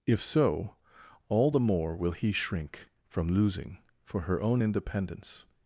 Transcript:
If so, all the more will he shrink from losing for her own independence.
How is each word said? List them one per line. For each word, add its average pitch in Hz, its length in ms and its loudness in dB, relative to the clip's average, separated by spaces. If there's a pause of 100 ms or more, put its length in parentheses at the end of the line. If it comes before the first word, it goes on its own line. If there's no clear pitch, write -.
If 113 140 4
so, 98 560 0 (520)
all 120 220 4
the 143 100 2
more 87 340 2
will 87 180 0
he 104 200 -2
shrink - 580 -6 (200)
from 82 200 -2
losing 92 500 0 (260)
for 95 180 -6
her 85 180 -2
own 120 220 0
independence. 101 880 -4 (180)